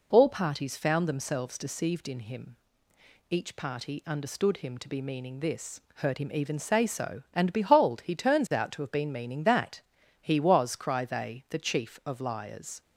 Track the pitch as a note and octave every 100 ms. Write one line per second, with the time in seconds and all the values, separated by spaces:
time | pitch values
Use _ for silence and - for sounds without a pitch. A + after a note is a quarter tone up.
0 | _ G#3+ C4+ - E3+ C#3+ C3+ - D#3 D#3+
1 | E3+ C3+ - C#3 B2 - C#3+ - E3 E3+
2 | - B2 G#2+ B2+ - B2 _ _ _ _
3 | - _ _ F3 - - C#3 B2 - C#3+
4 | - D3 C#3 - G3+ F#3+ C3+ B2 - C3+
5 | C3+ C3 B2+ C3 D#3+ A#2 - - _ -
6 | C#3 C3 D3+ D3+ C#3+ D3+ - G#3+ A#3 -
7 | - G2+ - F3+ F3+ A3 F#3+ D#4 F3+ A#2
8 | - F3 B3+ D4+ A#3 A#2 A2+ - C#3 D3
9 | D3 B2+ A#2+ C3+ D#3 A#3 - - _ _
10 | _ _ - D3+ D#3+ E3+ B2 - - C3
11 | B2+ A#2+ A2+ A#2 _ D#3+ - D3 A2+ -
12 | - B2+ B2+ A2+ G#2 G#2+ G#2+ - _